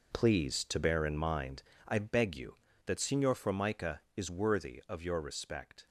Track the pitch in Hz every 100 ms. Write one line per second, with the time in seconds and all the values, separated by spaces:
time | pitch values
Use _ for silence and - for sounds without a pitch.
0 | _ - 117 101 69 - - 92 78 82
1 | 76 76 80 78 67 69 - - - 110
2 | 107 120 110 69 53 - _ _ - 92
3 | - 139 135 123 107 95 101 107 85 76
4 | _ - 90 87 107 104 73 60 - 87
5 | 87 85 71 - - 76 - - -